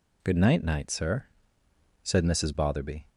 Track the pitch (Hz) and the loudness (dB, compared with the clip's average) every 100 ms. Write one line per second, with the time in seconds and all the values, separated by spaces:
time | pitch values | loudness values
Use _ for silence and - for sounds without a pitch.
0 | _ _ - 87 101 - 82 76 69 - | _ _ -4 2 2 2 -2 -4 -6 -8
1 | 80 120 - _ _ _ _ _ _ _ | -6 -6 -8 _ _ _ _ _ _ _
2 | - 98 85 85 78 71 73 73 67 73 | -2 4 4 4 -2 -2 -2 -2 -8 -12
3 | - | -14